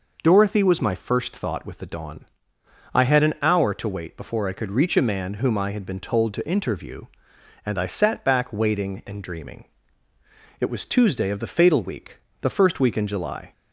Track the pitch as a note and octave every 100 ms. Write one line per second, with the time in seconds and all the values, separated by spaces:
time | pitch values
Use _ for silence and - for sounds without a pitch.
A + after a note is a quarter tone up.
0 | _ _ E3 F#3+ G#3 G#3+ G3 E3+ A#2 F#2+
1 | - B2 - - F2+ D#2 F2+ - E2 E2
2 | D#2 D2 - _ _ _ _ _ - -
3 | B2+ D3 D3+ - D3 F3 A#2 G2 A2 F#2
4 | E2+ - - A2+ G2 F#2 G2+ G#2 F3 F3
5 | B2 G2 F#2 F#2+ C3 G#2+ G2 G#2 F#2 F#2
6 | - A#2 A2+ A2 - G3 C#3 F#2 C#2 C2+
7 | - _ _ _ - - - F#2+ F#2 -
8 | G#3 A3+ - B2+ B2 G#2 A2 G2+ G2 F#2+
9 | - G2+ F#2 E2 C#2+ - - _ _ _
10 | _ _ _ _ - _ - A#2+ - -
11 | A#3 C3 G2 G2+ A2 - F3 D3 F#2 C#2+
12 | - - _ _ C3 - F#3+ - C3 A2
13 | G#2 G2+ D#2+ G1+ - _ _